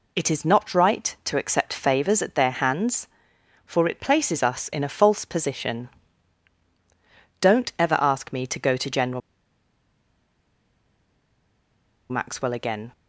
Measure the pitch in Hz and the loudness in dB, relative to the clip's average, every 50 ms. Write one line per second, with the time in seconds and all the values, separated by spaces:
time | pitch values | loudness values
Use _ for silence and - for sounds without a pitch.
0 | _ _ _ 190 165 - 160 147 - 156 190 208 - - - 180 175 196 226 - | _ _ _ -4 -2 0 -2 -2 2 4 4 4 2 0 2 4 4 4 2 0
1 | - - - _ _ - - 139 - - - - - _ - - - 143 135 135 | -6 -10 -10 _ _ -4 -4 -4 -4 -2 -4 -4 -4 _ -10 -2 0 2 2 2
2 | 147 180 214 208 180 - _ 151 135 127 127 - 139 131 135 160 214 240 - - | 2 0 0 0 -2 -2 _ 0 0 2 2 0 0 0 0 0 -2 -2 -4 -6
3 | - _ _ _ _ _ _ _ _ _ _ _ _ _ - 175 165 170 - _ | -8 _ _ _ _ _ _ _ _ _ _ _ _ _ 0 2 2 2 -2 _
4 | - - 277 320 294 - 170 143 - 123 127 - - - - 151 143 143 - - | 0 2 2 2 2 -2 -2 0 0 0 0 -2 -10 -8 -4 -4 -4 -4 2 4
5 | 208 208 208 - - _ - 170 - 143 127 - - 123 117 117 123 127 _ - | 4 4 4 2 -6 _ -6 -4 -2 -2 -4 -4 -6 -6 -6 -6 -10 -14 _ -20
6 | _ _ _ _ _ _ _ _ _ _ _ _ _ _ _ _ _ _ _ _ | _ _ _ _ _ _ _ _ _ _ _ _ _ _ _ _ _ _ _ _
7 | _ _ _ - _ _ _ _ - 185 214 254 240 - _ - 170 160 160 - | _ _ _ -20 _ _ _ _ 6 6 6 6 2 -4 _ -2 0 2 2 2
8 | 147 143 135 131 - - - 127 127 131 - 123 - 139 131 127 - 131 123 135 | 2 2 0 0 -4 -8 -6 -6 -6 -6 -8 -2 0 0 0 0 -2 -4 0 0
9 | 127 127 123 127 _ _ _ _ _ _ _ _ _ _ _ _ _ _ _ _ | 0 0 -2 -8 _ _ _ _ _ _ _ _ _ _ _ _ _ _ _ _
10 | _ _ _ _ _ _ _ _ _ _ _ _ _ _ _ _ _ _ _ _ | _ _ _ _ _ _ _ _ _ _ _ _ _ _ _ _ _ _ _ _
11 | _ _ _ _ _ _ _ _ _ _ _ _ _ _ _ _ _ _ _ _ | _ _ _ _ _ _ _ _ _ _ _ _ _ _ _ _ _ _ _ _
12 | _ - 127 127 - - - - - 123 123 117 - 120 110 104 107 120 - _ | _ -6 -4 -4 -4 -6 -8 -4 -4 -4 -4 -4 -4 -6 -6 -6 -8 -12 -16 _
13 | _ | _